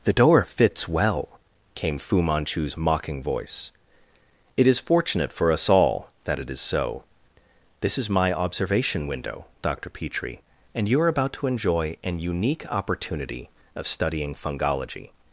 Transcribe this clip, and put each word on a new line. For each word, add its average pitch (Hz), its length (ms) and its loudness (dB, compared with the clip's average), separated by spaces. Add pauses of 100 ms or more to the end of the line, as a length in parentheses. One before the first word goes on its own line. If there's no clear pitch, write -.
"The 104 100 2
door 127 320 6
fits - 420 2
well," 85 520 0 (360)
came 76 240 -2
Fu 90 240 2
Manchu's 76 520 -2
mocking 80 460 -2
voice. 65 500 -4 (840)
"It 127 80 6
is 123 140 6
fortunate 160 540 0
for 82 180 2
us - 180 2
all 76 440 4 (100)
that 71 160 -2
it 65 100 -8
is 65 120 -6
so. 64 420 -2 (800)
This 101 180 0
is 110 100 -4
my 92 240 2
observation 90 760 -2
window, 64 380 -8 (140)
Doctor - 280 -4
Petrie, - 520 -8 (320)
and 107 140 -2
you 131 140 2
are 170 80 2
about 139 240 0
to - 160 -4
enjoy 87 560 0
an 87 160 -2
unique 90 460 -2
opportunity 71 840 -6 (240)
of 80 140 -6
studying 76 460 -2
fungology. 69 760 -4 (240)